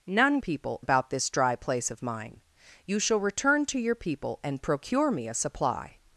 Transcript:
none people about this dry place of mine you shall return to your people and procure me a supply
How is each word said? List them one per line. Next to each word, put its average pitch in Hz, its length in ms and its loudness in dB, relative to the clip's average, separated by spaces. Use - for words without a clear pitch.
none 262 340 4
people 135 440 -4
about 131 300 2
this - 200 -2
dry 127 260 2
place 123 360 -2
of 113 100 -10
mine 117 400 -8
you 202 140 -2
shall 214 200 2
return 277 480 2
to 269 120 -4
your 233 160 0
people 131 480 -4
and 139 180 -4
procure 254 500 0
me 120 160 -2
a 113 60 -8
supply 113 640 -2